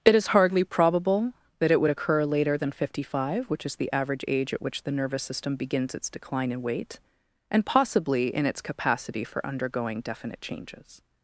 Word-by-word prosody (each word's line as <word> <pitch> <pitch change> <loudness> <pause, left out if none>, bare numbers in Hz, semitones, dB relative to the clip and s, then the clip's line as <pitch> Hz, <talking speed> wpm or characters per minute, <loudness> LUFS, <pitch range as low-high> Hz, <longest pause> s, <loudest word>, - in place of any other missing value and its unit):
It 225 - +10
is 215 -4 +4
hardly 185 -3 +6
probable 185 +6 +3 0.3
that 160 - +4
it 165 - +7
would 155 -1 +4
occur 150 +1 +2
later 150 0 +2
than 145 -1 -2
fifty 145 -2 -5
five, 150 - -2
which 155 - -3
is 145 - -4
the - - -4
average 135 0 -1
age 135 0 0
at - - -4
which - - -5
the 140 - -4
nervous 135 -1 -2
system 135 +1 -4
begins 130 0 -2
its - - -4
decline 130 -2 -4
in 125 - -6
weight, 120 -1 -5 0.5
and 215 0 +4
possibly 140 - +3
in 145 -1 +1
its - - -1
capacity - - -2
for - - -6
undergoing 125 -4 -3
definite - - -8
changes. - - -12
145 Hz, 190 wpm, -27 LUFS, 135-175 Hz, 0.5 s, It